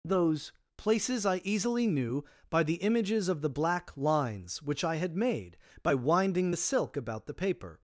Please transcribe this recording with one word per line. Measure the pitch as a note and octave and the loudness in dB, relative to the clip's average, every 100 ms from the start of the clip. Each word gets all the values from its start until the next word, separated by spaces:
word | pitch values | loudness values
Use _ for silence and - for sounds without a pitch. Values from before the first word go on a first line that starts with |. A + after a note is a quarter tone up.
Those | D#3+ F#3 E3 D#3 - _ _ - | 0 2 2 0 -6 _ _ -6
Places | G#3 A3 - B3 G3 | 0 0 0 0 0
I | F#3 | 0
easily | F#3+ G#3 A#3+ A#3+ | 0 0 0 2
knew | A#3 D3 A#2+ C3+ - - _ | 2 2 0 -4 -6 -20 _
by | D#3+ | 0
the | D#3 E3+ | 2 0
Images | G3+ A#3 G3 A3 F3+ | 2 2 2 0 0
of | D#3+ | -2
the | D3 | -2
black | C3 D#3+ F3 - | 0 0 -2 -6
Lines | - D3 D#3 B2+ G#2 F2 - | -4 2 2 0 -4 -10 -8
which | C#3+ C#3+ | -4 -2
I | E3+ | -2
had | D#3+ F3+ | -2 -2
made | E3+ B3 D3+ F2+ - - - | -2 -2 -2 -6 -16 -20 -4
by | - | 0
winding | C#3 B2 E3+ G3 F3+ F#3 | 2 4 4 4 2 0
the | E3+ | 0
Silk | - C4 C3+ | 0 0 0
about | C#3+ A#2 A2 - | -4 -6 -6 -8
the | |
Paper. | - F#3+ F3 F2+ D#2 _ | -4 -4 -4 -8 -16 _